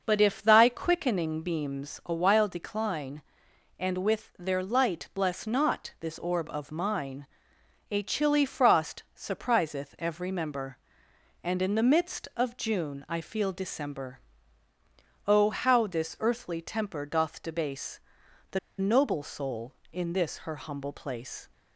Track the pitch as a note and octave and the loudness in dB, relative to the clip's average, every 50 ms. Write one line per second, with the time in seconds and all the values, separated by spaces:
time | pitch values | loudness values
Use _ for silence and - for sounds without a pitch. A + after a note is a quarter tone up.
0 | _ - G#3+ G3+ G#3 G#3 - - - G#3+ G#3+ A3 A#3 B3 A#3+ - - - F4 E4+ | _ 0 4 4 4 4 4 2 6 8 10 10 10 8 4 0 0 0 0 2
1 | - - G#3 F3+ E3 D#3 D#3 D#3+ D#3+ F3 E3 D#3 D3 C#3 C#3 C#3 C#3 - - - | 2 0 0 2 0 0 -2 -4 -2 -2 -2 -2 -2 -2 -4 -4 -6 -8 -12 -14
2 | _ - E3+ E3 F3 F#3+ G#3 A3 G#3+ G3 - E3 - - - G#3+ A3 G#3+ F3+ D#3 | _ -6 -2 2 4 4 4 4 4 2 -2 -8 -10 -6 -6 -4 -2 -2 -2 -4
3 | C#3+ C3 C#3+ D3+ _ _ _ _ _ _ _ _ _ _ _ - F3+ F#3 F3+ F#3 | -4 -8 -10 -12 _ _ _ _ _ _ _ _ _ _ _ -4 -4 -2 -2 0
4 | F#3 G#3 A3 G#3+ - - _ - F3 F#3 F#3 F#3 F#3 F#3+ A3+ B3+ C4+ A3 F3 - | 2 0 0 0 -2 -20 _ -8 -4 -2 -2 0 -2 0 2 2 2 2 0 -4
5 | - - _ G3 G3 F#3 F3+ - - A3 A3+ C4 D4+ C#4 - - - - - _ | -8 -10 _ 0 0 0 0 -2 -4 -2 0 2 2 0 0 -2 -6 -16 -14 _
6 | - E3 D#3+ - - F3 F3 F3 D#3 - - D3 C#3+ - D3+ D#3+ F3+ G#3 G#3+ F3 | -8 -8 -6 -6 -4 -2 -2 -2 -2 -4 -6 -8 -8 -6 -6 -4 -2 -2 -2 -4
7 | C#3+ C3+ C3 C#3 C#3+ _ _ _ _ _ _ _ _ _ _ _ _ _ G#3 G3+ | -4 -6 -8 -10 -12 _ _ _ _ _ _ _ _ _ _ _ _ _ -4 -4
8 | G3+ - - - D4+ D4 D4 D4 C#4+ - - - C4 A#3 F#3 D#3+ D#3 - - - | -2 -4 -2 0 2 2 4 2 2 0 0 2 4 6 6 4 2 -2 -12 -16
9 | - _ _ - - - G3 - - - A#3+ G#3 E3 D3 - C#3 C#3+ - - - | -18 _ _ -16 -8 -8 -8 -6 0 2 2 2 2 0 -2 -6 -6 -8 -8 -4
10 | E3+ E3+ D#3 E3+ F3+ F#3 F#3+ F3+ D#3+ D3+ C#3+ C#3+ C3+ C3+ C3 _ _ _ _ _ | -4 -4 -4 -4 -6 -4 -2 -2 -4 -4 -4 -6 -6 -6 -10 _ _ _ _ _
11 | _ _ _ _ _ _ _ _ - F3 F#3 F3+ F#3 F#3+ G#3 A3 A3+ B3 C#4+ E4+ | _ _ _ _ _ _ _ _ -4 -2 0 0 0 0 2 4 4 6 4 4
12 | E4+ - - - - - _ - B3 B3 G#3+ - - A3 A3 F#3 E3 D3 C#3+ C#3 | 2 0 -10 -12 -12 -10 _ -2 -2 -2 -2 -6 -4 -2 0 0 -2 -4 -6 -10
13 | - - E3 E3+ D#3 - - G#3+ G3+ G3 F3+ - F#3+ - - - D3 C#3+ C#3+ C#3 | -8 -6 -6 -6 -6 -4 -2 -2 -2 -2 -2 -4 -8 -8 -6 -8 -8 -8 -6 -8
14 | C3+ B2+ B2+ - - _ _ _ _ _ _ _ _ _ _ _ _ _ _ - | -8 -8 -10 -16 -20 _ _ _ _ _ _ _ _ _ _ _ _ _ _ -20
15 | _ _ _ _ _ - G#3 G#3 G#3 G#3+ G3 - - B3+ B3+ A#3+ A3+ F#3+ E3+ E3 | _ _ _ _ _ 4 6 6 6 4 0 0 2 4 4 4 4 2 -2 -2
16 | D#3+ - - _ G#3+ A#3 A#3 - - - E3+ E3 E3 - - A3+ G#3+ G3 - D3 | -4 -4 -6 _ 0 0 0 0 -4 -6 -6 -6 -6 -4 -4 -4 -4 -2 -4 -6
17 | D3 D3 E3 D#3+ D#3+ D3+ - - - E3 D#3 E3 D#3+ C#3+ C3+ - - - - - | -6 0 2 0 0 0 -4 -8 -8 -4 -2 -2 -2 -2 -4 -8 -10 -12 -14 -16
18 | _ _ _ _ _ - - _ _ _ - F#3+ _ _ _ - F#3+ G3 A3 C4 | _ _ _ _ _ -20 -20 _ _ _ -6 -6 _ _ _ -2 0 4 4 4
19 | C#4+ A3+ G3 D3 C#3+ - - - C#3+ C3+ B2 A2 A#2 C3 _ _ _ - - F3+ | 4 4 0 -4 -4 -10 -8 -6 -4 -4 -4 -4 -6 -10 _ _ _ -10 -6 -4
20 | F3 E3+ E3+ F#3+ E3+ D3+ - - - E3 D#3 C#3 - - C#3+ C#3+ C3+ C#3+ C#3 - | -4 -2 0 0 0 -2 -4 -10 -8 -8 -8 -8 -8 -8 -8 -6 -6 -6 -8 -6
21 | - D3 B2+ A#2 C3 - - - - _ _ _ _ _ _ | -8 -6 -6 -6 -8 -12 -14 -14 -16 _ _ _ _ _ _